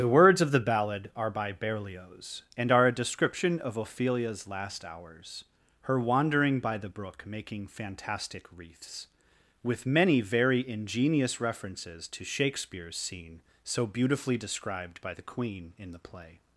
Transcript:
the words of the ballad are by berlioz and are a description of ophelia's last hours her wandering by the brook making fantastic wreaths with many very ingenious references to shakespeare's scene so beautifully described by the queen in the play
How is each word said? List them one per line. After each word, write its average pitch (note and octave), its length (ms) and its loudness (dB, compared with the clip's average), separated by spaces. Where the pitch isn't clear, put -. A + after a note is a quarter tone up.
the B2 160 6
words F#3 240 10
of D3+ 100 4
the C#3 80 6
ballad G#2 560 0
are A2 140 -2
by G#2 220 -4
berlioz F#2+ 880 -8
and A#2+ 140 2
are B2 160 10
a A#2+ 80 4
description E3 640 0
of A2+ 180 -6
ophelia's A#2 680 -2
last G2 360 -8
hours E2+ 600 -14
her C3 180 0
wandering C#3 600 4
by A2+ 200 -2
the G2+ 100 -8
brook F#2+ 380 -10
making G#2 420 -8
fantastic G2+ 840 -8
wreaths - 580 -16
with A#2+ 240 -2
many D3 360 6
very B2 440 4
ingenious A#2+ 760 0
references F2+ 680 -6
to - 160 -12
shakespeare's F#2 720 -4
scene E2 460 -10
so A#2+ 200 0
beautifully B2+ 520 0
described F#2+ 680 -8
by F2+ 120 -6
the - 140 -14
queen F#2+ 520 -6
in F#2+ 100 -12
the E2+ 160 -16
play E2+ 360 -18